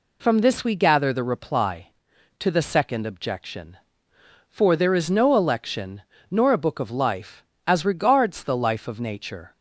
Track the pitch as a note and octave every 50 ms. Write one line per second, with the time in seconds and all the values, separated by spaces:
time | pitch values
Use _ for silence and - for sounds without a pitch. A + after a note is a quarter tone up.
0 | _ _ _ _ - A#3+ A3+ A3 G#3 B3+ B3 - - A#3+ G#3+ E3 - E3 D3+ C#3+
1 | C#3+ C3+ B2+ B2+ B2 B2 B2 - - - D3 B2 G#2+ G2 F2+ E2+ F2 _ _ _
2 | _ _ _ _ _ _ _ _ - G3 D#3+ E3+ D3+ - - D#3+ C#3 - B2 A2+
3 | G#2+ A2 G2 F2 - A#2 G2 F#2 - - - G2 E2 D#2+ F2+ - _ _ _ _
4 | _ _ _ _ _ - - _ _ _ _ - A3 F#3 E3+ D#3 F3+ F#3 F#3+ F3+
5 | D#3+ E3 F#3+ G#3+ B3 C#4+ C#4+ A3 F3+ D3+ A#2+ A2 - - - - G2 F#2 G2 G2+
6 | - _ _ - _ _ F3+ G#3+ A#3+ C#4 B3+ E3 C3+ D#3+ - - B2+ G2+ A#2 C3
7 | C3+ A#2+ G2+ F#2 F#2 - - - _ _ _ _ _ - F#3 E3+ D3+ G3+ F#3+ E3
8 | G3 A3+ C4+ C#4 B3 G3 - - - - C3 B2 B2 A2+ A2+ A2 - - A2 G#2+
9 | A#2+ A2+ G#2 G2 - - G#2+ F2 E2 - _ _